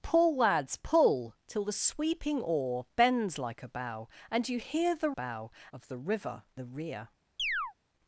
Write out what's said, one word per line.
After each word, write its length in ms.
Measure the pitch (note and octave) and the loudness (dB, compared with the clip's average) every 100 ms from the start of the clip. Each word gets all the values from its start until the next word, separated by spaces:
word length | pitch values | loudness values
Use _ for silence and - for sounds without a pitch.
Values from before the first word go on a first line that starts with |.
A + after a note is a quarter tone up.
Pull, 320 | - E4 E4+ | 4 6 6
lads, 420 | C#4 A3 E3 C3+ - | 6 4 4 0 -8
pull! 580 | - E4 B3+ C3 A#2 _ _ | 2 6 6 4 -4 _ _
till 160 | G#3+ | -4
the 80 | G3+ | -4
sweeping 720 | G#3 - - D#4 E4 D4 D4 | -2 -2 0 -2 -2 -2 -2
oar 460 | F3+ D#3 C3 B2 - | 0 0 0 -4 -4
Bends 420 | - B3 B3 G#3 D3 | 4 4 4 -2 -4
like 240 | B2 A#2 | -8 -8
a 60 | B2+ | -10
bow 420 | B2 B2 A2 A2+ - - | -8 -8 -8 -12 -18 -4
and 180 | A#3 A#3+ | -4 -2
you 80 | B3 | -6
hear 380 | - D#4+ F4 | -2 0 0
the 160 | E4+ D4+ | 0 -2
bow 420 | C4+ B2+ A2+ A2 - - | -2 -6 -6 -10 -16 -18
Of 160 | A#2+ - | -18 -10
the 100 | B2+ | -8
river 460 | D3+ G#3+ - A2+ _ | -4 -4 -4 -10 _
the 100 | - | -14
rear. 440 | B2 C3 D#3+ A2 A2 _ _ - - C6+ C6+ - _ _ | -10 -8 -8 -8 -10 _ _ -8 -4 -4 -6 -10 _ _